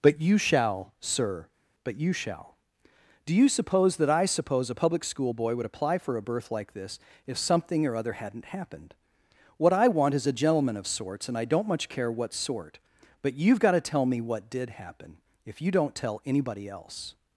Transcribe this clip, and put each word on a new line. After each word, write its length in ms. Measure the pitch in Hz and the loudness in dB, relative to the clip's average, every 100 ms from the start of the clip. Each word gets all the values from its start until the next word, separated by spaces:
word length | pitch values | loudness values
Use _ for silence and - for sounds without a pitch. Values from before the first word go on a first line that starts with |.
"But 180 | 147 151 | 6 6
you 180 | 160 208 | 2 4
shall, 560 | - 151 113 95 95 _ | 4 2 2 -2 -10 _
sir, 480 | - - 110 90 - _ _ _ | -6 -2 -2 -4 -12 _ _ _
but 140 | - 107 | -10 -4
you 160 | 165 | -2
shall! 420 | 180 - 85 - _ _ _ _ _ _ _ | -2 -6 -10 -14 _ _ _ _ _ _ _
Do 100 | - | 0
you 140 | 180 269 | 4 6
suppose 480 | - - 190 185 - | 4 0 4 4 4
that 120 | 147 | 2
I 160 | 156 | 4
suppose 440 | 190 - - 131 123 | 2 0 0 -2 -2
a 60 | |
public 300 | 120 165 165 | 0 0 0
school 300 | - - 127 | -4 -4 -2
boy 220 | 117 113 | 0 -2
would 100 | 120 | -2
apply 340 | 113 - 147 180 | -6 -4 -2 -2
for 200 | - 117 | -2 -4
a 40 | |
berth 300 | 104 120 - | -4 -6 -4
like 240 | 110 104 | -8 -6
this 240 | 104 95 - - - - | -12 -12 -14 -20 -18 -10
if 120 | 127 | -6
something 480 | - 170 - 160 147 | 2 2 2 0 0
or 100 | 113 | -2
other 180 | 113 | -4
hadn't 320 | 101 104 117 - | -6 -10 -12 -10
happened? 500 | 190 175 76 80 - _ _ _ _ _ _ | -10 -10 -14 -18 -20 _ _ _ _ _ _
What 140 | 165 | 4
I 160 | 185 247 | 6 4
want 260 | 165 143 | 4 2
is 120 | 139 143 | 2 0
a 60 | |
gentleman 440 | 117 156 160 135 104 | 0 2 2 0 -2
of 120 | 95 | -8
sorts, 400 | - 95 101 - | -8 -8 -8 -6
and 100 | 117 | -6
I 60 | |
don't 240 | 113 156 214 | 0 0 0
much 200 | 165 - | -4 -4
care 220 | - 120 | -4 -4
what 240 | 113 113 | -2 -6
sort; 460 | - - 117 78 - _ _ _ _ | -6 -6 -6 -8 -20 _ _ _ _
but 120 | 139 | -6
you've 260 | 131 180 240 | 2 4 6
got 120 | 214 | 6
to 80 | 180 | 4
tell 260 | - 147 127 | 0 0 0
me 140 | 123 | 0
what 300 | 117 113 104 | -4 -6 -6
did 200 | 127 123 | -8 -8
happen, 480 | - 87 - 80 85 _ _ - | -10 -16 -16 -20 -20 _ _ -18
if 160 | - | -6
you 80 | 170 | 0
don't 240 | 185 147 | 2 0
tell 260 | - 120 107 135 | -4 -6 -6 -2
anybody 420 | 139 123 101 101 | 0 0 -8 -10
else. 460 | 98 - - - _ _ | -12 -14 -16 -16 _ _